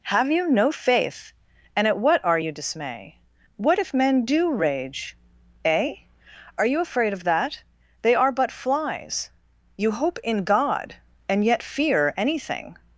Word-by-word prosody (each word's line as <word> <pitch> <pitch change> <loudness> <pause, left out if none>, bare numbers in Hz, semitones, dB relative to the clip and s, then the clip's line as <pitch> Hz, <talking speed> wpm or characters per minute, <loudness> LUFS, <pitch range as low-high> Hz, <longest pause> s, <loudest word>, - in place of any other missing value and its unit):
Have 245 +8 +2
you 345 +1 +1
no 265 +1 +4
faith? 250 -5 0 0.4
And 210 +1 +3
at 215 - +2
what 290 - +3
are 170 -1 +4
you 160 -1 -2
dismay? 145 - -8 0.4
What 320 - +3
if 390 - -2
men 260 -1 +3
do 320 +7 +2
rage? 135 - -3 0.5
Eh? - - +2 0.6
Are - - +2
you 280 +9 +1
afraid 240 - 0
of 185 -2 -8
that? 175 - 0 0.4
They 235 +2 +5
are 260 +2 +4
but 260 -2 0
flies! 285 +4 -3 0.5
You 220 +2 +1
hope 310 +11 -2
in 215 -4 -1
God, 210 +8 +1 0.3
and 200 +2 +2
yet 235 +1 +3
fear 270 - +1
anything! 300 0 -3
240 Hz, 155 wpm, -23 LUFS, 195-285 Hz, 0.6 s, They